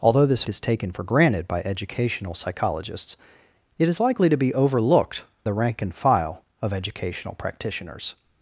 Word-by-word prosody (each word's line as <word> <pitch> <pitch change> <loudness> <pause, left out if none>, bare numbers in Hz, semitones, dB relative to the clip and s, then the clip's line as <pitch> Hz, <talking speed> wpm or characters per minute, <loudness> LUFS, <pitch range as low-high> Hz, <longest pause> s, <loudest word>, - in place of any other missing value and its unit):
Although 135 +6 +7
this 135 -5 +3
is 105 - 0
taken 110 -5 -1
for 90 - -8
granted 115 - +4
by 85 0 -2
educational 100 -1 -3
psychologists, 90 - -3 0.6
it 165 +1 +3
is 175 - +1
likely 230 -7 +4
to 150 - +4
be 130 -1 +1
overlooked 130 -4 +3 0.2
the 105 - -1
rank 115 +1 -1
and 95 -4 -4
file - - +2 0.2
of 110 -2 -2
educational 95 -2 -6
practitioners. - - -6
115 Hz, 155 wpm, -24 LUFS, 95-140 Hz, 0.6 s, Although